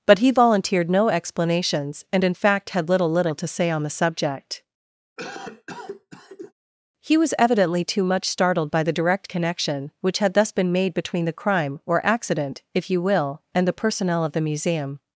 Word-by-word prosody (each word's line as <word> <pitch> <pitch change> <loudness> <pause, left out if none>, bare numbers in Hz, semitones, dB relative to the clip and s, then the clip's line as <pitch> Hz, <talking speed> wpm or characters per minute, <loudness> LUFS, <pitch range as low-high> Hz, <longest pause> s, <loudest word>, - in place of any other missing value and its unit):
But 205 -1 +8
he 260 +3 +5
volunteered 205 -8 +3
no 200 +5 +3
explanations 170 -5 -2
and 190 -1 +2
in 185 -1 +2
fact 200 +1 +1
had 175 -3 -2
little 180 -3 +2
little 170 -2 0
to 170 - -7
say 170 +2 -1
on 155 -2 -2
the 150 - -4
subject. 165 - -3 2.4
He 310 - +2
was 320 -2 +2
evidently 190 -8 +3
too 200 +3 -1
much 185 0 0
startled 180 -5 0
by 160 -1 +1
the 165 +1 -1
direct 175 +4 -1
connection 165 -5 -3
which 185 -1 -1
had 200 -3 +1
thus 210 +2 +4
been 190 -4 -1
made 185 -1 0
between 175 0 -3
the 165 - -2
crime 160 -7 -1
(or 170 -1 0
accident, 170 - -1
if 185 0 -3
you 180 -1 +1
will) 170 -6 -1
and 180 0 +2
the 180 - -2
personnel 190 -7 -1
of 155 - -4
the 165 - -2
museum." 150 -2 -3
175 Hz, 180 wpm, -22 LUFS, 160-195 Hz, 2.4 s, But